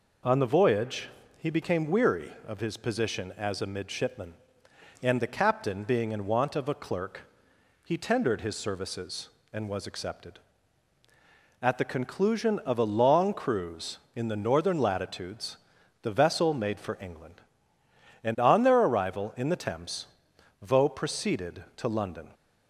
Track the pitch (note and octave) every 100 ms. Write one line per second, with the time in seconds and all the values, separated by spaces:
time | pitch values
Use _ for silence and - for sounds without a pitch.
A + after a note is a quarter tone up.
0 | _ _ B2 C3+ B2+ D3 F#3+ G#2 B2 -
1 | - - - - D#3+ D#3+ - E3+ D3+ G3+
2 | A3 F2+ C#2+ - - G#2 A2+ - A#2+ G#2
3 | A2 - F#2 - G#2 G2+ G2+ G2+ F#2+ -
4 | B2+ - F2 E2+ _ _ _ _ - -
5 | B2+ B2 A#2 - G3+ A3 G#2+ F#2+ G#2 A#2+
6 | A2+ G#2+ G2 A2+ C#3+ D#3 C3+ C#3+ - F#2+
7 | F#2+ - - _ _ _ _ _ _ E3+
8 | - B3 F#3 G2 G#2 - G#2+ F#2 F#2 -
9 | F2+ - - _ _ G#2+ G#2+ G2+ G2+ -
10 | F#2 - F2 - _ _ _ _ _ _
11 | _ _ _ _ _ _ B2 - D3 C#3
12 | B2 - G3+ A3+ A3+ G#3 C#3 A#2+ A2 G#2
13 | B2+ D#3+ G3 G3+ - G#2 E2+ E2 - -
14 | _ A#2 A2+ G#2 G#2 C#3 G3 E3+ A2 F#2
15 | F#2 - F2+ G#2+ - - _ _ _ _
16 | A#2 G#2 D#3 - E3 D3 G#2 G#2 - G#2
17 | F#2+ D#2+ D#2+ - _ _ _ _ _ _
18 | - - A2+ A#2 B2 F#3 B3+ B3+ F#3+ A2
19 | F#2+ F#2+ G#2 B2+ C3+ F3 - E2 F2 -
20 | - _ _ _ _ _ G2+ C3 C#3+ -
21 | D3+ - A3 C3+ F2 F2 - - B2 A2
22 | G2 E2 D#2+ - _ _